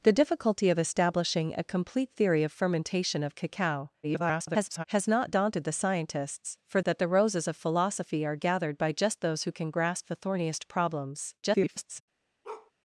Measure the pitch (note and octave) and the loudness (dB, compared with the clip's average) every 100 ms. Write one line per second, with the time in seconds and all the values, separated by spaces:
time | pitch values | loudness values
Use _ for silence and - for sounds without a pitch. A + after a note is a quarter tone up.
0 | A3+ G#3+ D4 E4 A#3 G3+ F#3 E3 E3 - | 6 6 4 4 0 4 4 4 2 2
1 | F3 F3 E3+ E3+ D#3+ - E3+ F3+ F3 C4 | 2 2 0 0 -2 -4 -4 -4 -2 -4
2 | C4 - G3+ D#3+ D#3 - F#3 E3+ E3 F3+ | -4 0 2 4 2 0 0 0 0 -2
3 | F#3 D3+ D3 - E3+ - F3 C#3+ C#3+ _ | 0 -2 -4 -4 -8 -2 -2 -2 -6 _
4 | D3+ D#3 E3+ D#3+ - E3+ G3 - E3 G#3 | -4 0 0 -2 0 -2 -2 -8 -2 0
5 | G#3+ A3 - G3 G#3 F#3+ D#3 - F#3+ F#3 | 2 0 2 0 0 0 -4 -2 0 0
6 | D#3+ D3+ C#3 - - - _ G3 F3+ E3 | -2 -4 -6 -10 -14 -16 _ 0 0 0
7 | F3 F#3 A3 F3+ D#3+ D#3 E3 E3+ F#3 - | 2 4 4 2 -2 -4 0 2 0 -2
8 | E3+ D#3 D3+ D3+ F3 F#3 D#3+ D3 D#3+ D#3 | -4 -2 -2 -2 0 0 -2 0 -2 2
9 | G#3 - E3+ D#3 - - D#3+ E3 E3 F3+ | 0 0 -2 -2 -4 -4 -4 0 -2 -2
10 | - E3+ F#3+ F#3+ D#3+ D3+ - F#3+ E3+ D#3 | -8 -8 -4 -2 -2 -4 -6 -2 0 -2
11 | C#3 D3 - _ - G#3 - - - - | -6 -10 -12 _ 0 2 2 -2 -14 -18
12 | _ _ _ _ G#4+ A4 _ _ | _ _ _ _ -16 -16 _ _